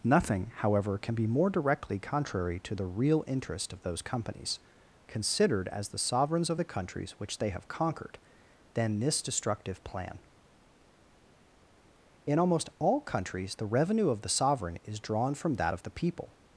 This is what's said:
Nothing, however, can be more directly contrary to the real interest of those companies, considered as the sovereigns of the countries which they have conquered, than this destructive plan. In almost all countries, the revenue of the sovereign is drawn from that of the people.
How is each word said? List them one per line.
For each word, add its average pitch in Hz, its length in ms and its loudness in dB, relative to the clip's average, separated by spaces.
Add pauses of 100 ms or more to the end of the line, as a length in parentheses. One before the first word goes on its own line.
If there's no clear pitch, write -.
Nothing, 117 520 4
however, 104 420 2
can - 160 -4
be 113 140 2
more 143 220 4
directly 147 500 0
contrary 92 600 -2
to - 140 -6
the 95 120 -2
real 131 400 2
interest 127 440 -4
of 95 120 -12
those 87 180 -4
companies, - 580 -6 (480)
considered 110 600 2
as 104 220 -6
the - 100 -6
sovereigns 156 500 2
of 165 100 0
the 170 80 -2
countries 92 480 -6
which - 260 -8
they 110 100 0
have - 200 -6
conquered, - 500 -2 (560)
than 110 260 2
this 147 200 2
destructive - 600 -2
plan. - 380 -8 (2000)
In 147 120 4
almost 170 400 4
all 220 220 4
countries, 95 540 -4
the 110 120 -4
revenue 170 420 4
of 107 140 0
the - 60 -6
sovereign 117 560 2
is 107 140 -8
drawn 120 360 0
from 151 200 0
that 82 200 2
of 85 100 -6
the - 80 -8
people. - 460 -4 (200)